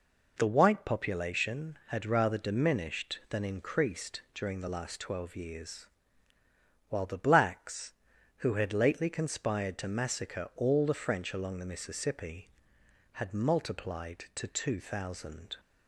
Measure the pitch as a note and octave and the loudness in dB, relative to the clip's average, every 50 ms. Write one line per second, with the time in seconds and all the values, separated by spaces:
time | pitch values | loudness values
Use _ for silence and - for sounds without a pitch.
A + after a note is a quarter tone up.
0 | _ _ _ _ _ _ _ - A#2 G#2+ A2 C3+ E3+ G3+ G#3+ G#3 - - A#2+ - | _ _ _ _ _ _ _ 2 2 4 8 8 8 8 8 4 0 -2 0 0
1 | - - F#2+ F2 F2 F2 F2 - - G#2+ A#2 C#3+ D#3 D#3+ D3+ - - - - A2+ | 0 -2 -2 0 -2 0 0 0 -2 -2 -2 -6 -6 -8 -12 -14 -8 -4 -4 -4
2 | - G#2+ A#2 A#2 A2+ A2 A2 G#2 - G#2 G2+ A#2 D3 E3 D3 G2+ E2 D#2+ - - | 0 2 4 4 6 4 2 0 0 0 2 4 4 4 4 2 0 -4 -6 -6
3 | - _ - - - _ - G#2+ G2+ G2 G2 F#2+ - - - - D#3 A2+ F2 - | -6 _ -8 -10 -6 _ -4 -2 -2 -2 -4 -4 -6 -2 2 2 2 2 0 -6
4 | - - - - - _ _ - G#2+ G2+ F#2+ F#2 F#2 F2+ F2+ F2 E2+ - - - | -10 -10 -12 -14 -16 _ _ -4 -4 -4 -2 -2 -4 -4 -4 -4 -4 -8 -10 -10
5 | - - G2+ F2+ F2 F2 - - F2 E2 E2 D#2+ E2 - - - - _ _ _ | -6 -6 -4 -4 -4 -6 -8 -8 -8 -8 -8 -10 -10 -10 -12 -14 -16 _ _ _
6 | _ _ _ _ _ _ _ _ _ _ _ _ _ _ _ _ _ _ - G2+ | _ _ _ _ _ _ _ _ _ _ _ _ _ _ _ _ _ _ -2 -2
7 | F#2+ F2+ G2 F2+ - C3+ D#3+ D#3+ A#2 F2+ - - _ - - - - - _ _ | -2 -2 -6 -2 4 8 8 8 8 6 -2 -10 _ -12 -12 -12 -12 -14 _ _
8 | _ _ _ _ _ _ _ _ - B2+ G#2 G#2 G#2+ F#2+ G#2 G2+ A2+ C#3 D3+ - | _ _ _ _ _ _ _ _ 0 2 4 2 2 2 4 4 4 4 4 4
9 | D#3+ E3 - - D#3+ D3 - - - A#2 G#2+ G#2 G2+ F#2+ F2+ - - G2 G2+ A2+ | -2 -2 0 -2 -4 -4 -4 -2 0 0 0 2 0 -2 -4 -4 -6 -4 -2 -2
10 | B2+ B2+ - - G2 - - F2+ E2+ - _ - A#2+ B2+ C#3 D3 D3 D3 C#3+ - | -2 -2 -4 -6 -6 -6 -6 -8 -8 -8 _ 0 2 4 4 4 4 2 0 0
11 | - - A2 F2+ F2 - - F#2+ F#2+ F#2+ F#2+ F2+ F2+ F2+ F2 - - - F2+ - | 0 0 0 0 -2 -4 -4 -2 -4 -4 -4 -4 -6 -6 -6 -8 -8 -10 -8 -2
12 | - D3 C3 - - E2 D#2+ F2+ - - _ _ _ _ _ _ _ _ _ _ | -2 -2 -2 -2 -8 -8 -8 -10 -14 -18 _ _ _ _ _ _ _ _ _ _
13 | _ _ _ - A#2 F#2 G2 G2+ A2+ C#3 E3+ D#3+ - - G#2 - - F#2 F2 E2 | _ _ _ -8 -6 -4 -2 0 2 4 4 2 2 -2 -8 -6 -6 -6 -6 -6
14 | E2+ E2+ E2+ - - - _ - - - _ - - D3 A#2 F2 - - - G2+ | -6 -8 -10 -12 -16 -12 _ -8 -8 -4 _ -2 0 0 -2 -2 -4 -6 -6 -4
15 | F#2+ F#2 F2+ - - D#2+ D2+ D#2+ F2 - - - _ _ _ _ _ | -4 -4 -6 -8 -10 -10 -12 -12 -12 -14 -14 -16 _ _ _ _ _